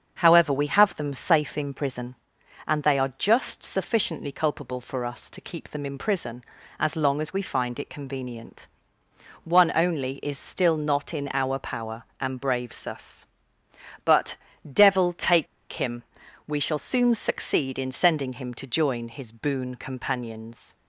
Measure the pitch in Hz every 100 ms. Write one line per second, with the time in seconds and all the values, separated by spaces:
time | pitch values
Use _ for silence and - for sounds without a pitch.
0 | _ - 170 170 165 139 147 - 208 -
1 | 147 139 - 160 147 - 143 135 139 -
2 | 123 127 _ _ _ - - 156 151 139
3 | 135 - - 240 - - - 196 - -
4 | - 151 143 - 151 - 135 127 - 131
5 | 120 120 - - - 170 - 147 143 139
6 | - 196 123 120 - - - - 151 165
7 | 147 143 151 196 - 135 123 120 - -
8 | 139 135 127 117 117 - - _ _ _
9 | _ _ - - 160 175 165 - 180 160
10 | 131 135 - 143 - - 180 156 151 143
11 | - 147 143 139 131 135 - 123 113 113
12 | - _ 135 131 135 123 123 - - 113
13 | - - - _ _ _ _ - - -
14 | - - - - _ _ 151 131 202 190
15 | 175 170 - 175 - _ _ - 131 120
16 | - - - - - 147 - 151 - 247
17 | 240 226 - - - 185 135 135 131 -
18 | 175 156 131 120 127 123 131 160 151 120
19 | 117 - 117 113 147 139 127 123 - 127
20 | - 127 120 110 113 113 - -